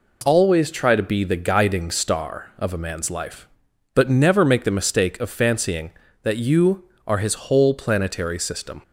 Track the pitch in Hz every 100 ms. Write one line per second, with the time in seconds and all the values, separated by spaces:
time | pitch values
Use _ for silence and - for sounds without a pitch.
0 | _ _ 139 165 190 175 151 - 127 110
1 | 101 104 92 90 87 95 104 95 85 -
2 | - 87 76 - - - 95 87 82 82
3 | - 85 - - - _ _ _ _ -
4 | 131 131 156 196 156 123 - 98 - 110
5 | 92 - 113 - 117 113 - 82 80 _
6 | _ _ 113 107 120 160 175 190 _ _
7 | - 101 104 - - 135 139 139 - 107
8 | 95 - 85 87 - 82 - - _